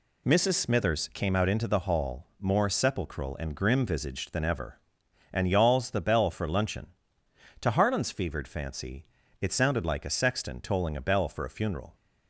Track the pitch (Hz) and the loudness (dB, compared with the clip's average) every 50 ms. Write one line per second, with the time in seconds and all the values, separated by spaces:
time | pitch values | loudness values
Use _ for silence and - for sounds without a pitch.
0 | _ _ _ _ _ 123 143 175 - 190 180 - - - 117 120 - 90 78 76 | _ _ _ _ _ 4 4 4 4 2 0 -2 0 0 0 2 2 2 0 0
1 | - - - - 101 98 95 95 90 92 101 110 113 98 104 95 - 98 87 80 | -4 -8 -6 -4 -2 0 2 2 2 2 2 0 0 0 0 0 0 0 0 0
2 | 69 65 64 69 - _ _ _ 98 95 95 104 104 101 - - - 131 - 98 | 0 -2 -6 -8 -14 _ _ _ -2 2 2 2 2 2 0 0 0 0 0 -2
3 | 82 - - - 69 67 69 - 78 78 73 - 98 104 123 135 127 - 85 73 | -8 -6 -6 -6 -6 -6 -4 -4 -6 -6 -4 0 2 2 2 2 2 0 -2 -2
4 | 71 69 65 - - - - 82 78 82 85 - 58 - - _ _ _ _ _ | -2 -6 -8 -8 -10 -6 -4 -2 0 0 0 -2 -4 -12 -12 _ _ _ _ _
5 | _ _ _ _ _ _ - 98 92 90 92 101 113 120 127 131 117 - - 107 | _ _ _ _ _ _ -2 0 2 4 6 6 6 6 4 2 0 -2 -4 -2
6 | 87 107 110 117 104 87 - - 85 76 82 98 110 104 - - - - - _ | 2 2 4 4 4 2 0 -2 -4 0 0 0 0 -2 -6 -10 -12 -14 -20 _
7 | _ _ _ _ _ _ _ _ - - - - - 123 104 160 196 240 262 202 | _ _ _ _ _ _ _ _ -20 -20 -20 -2 -2 0 4 4 4 4 2 0
8 | - - - - 95 80 71 76 71 - - 80 71 67 - - - 64 65 69 | -2 -4 -2 -4 -4 -2 -2 -4 -6 -4 -6 -6 -6 -6 -8 -8 -10 -10 -12 -12
9 | - _ _ _ _ _ _ _ - 92 - - 127 139 139 120 85 80 76 71 | -16 _ _ _ _ _ _ _ -4 -2 2 2 2 2 2 0 0 0 -2 -2
10 | - 78 - - 131 127 - - - - 64 60 - - 104 92 90 80 76 69 | -2 -4 -2 0 0 0 0 -2 -8 -8 -10 -10 -4 -2 0 0 0 -2 -4 -4
11 | 67 92 98 101 87 80 - - 71 64 - - 107 107 87 67 62 - - _ | -2 0 2 2 0 -2 -4 -6 -8 -8 -4 -4 -4 -2 -2 -4 -8 -12 -20 _
12 | _ _ _ _ _ | _ _ _ _ _